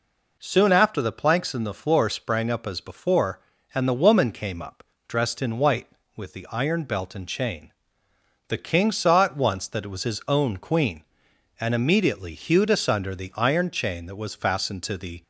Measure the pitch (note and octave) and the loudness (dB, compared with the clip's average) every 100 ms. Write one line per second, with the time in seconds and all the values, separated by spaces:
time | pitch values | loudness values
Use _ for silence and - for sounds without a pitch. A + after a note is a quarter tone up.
0 | _ _ _ _ - F#3 G3+ F3+ G#3 - | _ _ _ _ 0 4 6 6 4 2
1 | A2+ - D3+ F3 - B2 A2 G2 D3 D#3+ | -2 0 2 2 0 -4 -4 -4 2 2
2 | G#2+ - - A2+ A2+ A#2 G#2 F2+ - - | 2 -2 -2 0 0 -2 -4 -8 -12 -6
3 | - F3+ G2 - _ _ _ C#3 B2+ B2+ | 0 2 2 -4 _ _ _ -2 0 4
4 | F3+ A3 B2+ - G2+ F2 D#2 _ - _ | 6 6 2 -2 -6 -6 -10 _ -20 _
5 | - A#2 A#2 - B2+ A2+ C#3+ A2 - _ | -4 -2 -2 -2 -4 2 2 2 -4 _
6 | _ - F#2+ - - A2+ C#3+ E3 C#3+ G2 | _ -12 -10 -10 -8 -4 -2 -4 -2 -4
7 | F#2 G2+ F2+ - B2 D#2+ D#2 _ _ _ | -4 -10 -10 -4 -4 -6 -14 _ _ _
8 | _ _ _ _ _ - - E3 G#3+ - | _ _ _ _ _ -8 0 2 2 2
9 | F3 F3 G3 C#3 B2 F#2+ - A2+ G2+ F#2+ | 4 4 4 2 0 0 -6 -8 -6 -6
10 | A#2+ G#2 - C#3+ C#3 F#2+ - E3 B2+ D#2+ | -6 -6 0 0 0 -4 -2 0 0 -4
11 | _ _ _ _ _ _ A#2 A#2+ B2+ G#3 | _ _ _ _ _ _ -2 0 2 4
12 | F3 G2 F2+ E2 - E3+ G#3 G#3 - G#2+ | 2 -2 -10 -12 2 2 4 0 2 0
13 | F#2+ F#2 F#2 - A#2+ D#3+ F3+ - A2 E2+ | -2 -6 -8 0 2 2 -2 -2 -4 -4
14 | E2+ G2 G#2+ - G2+ F#2+ - F#2+ - F#2+ | -10 -8 -8 -2 -2 0 -4 -6 -6 -6
15 | F2+ E2+ | -6 -10